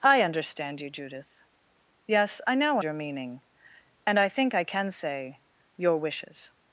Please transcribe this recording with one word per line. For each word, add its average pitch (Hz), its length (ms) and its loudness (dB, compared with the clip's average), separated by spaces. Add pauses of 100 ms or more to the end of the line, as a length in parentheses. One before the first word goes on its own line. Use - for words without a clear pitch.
"I 269 180 6
understand 151 600 -2
you, 143 80 -10
Judith 135 540 -14 (640)
yes, 208 380 2
I 247 100 2
now 285 260 2
your 156 120 -2
meaning, 139 460 -8 (680)
and 208 140 4
I 196 80 4
think 254 260 0
I 175 100 2
can 196 280 -2
say, 139 480 -6 (380)
your 175 200 4
wishes. - 540 -6 (200)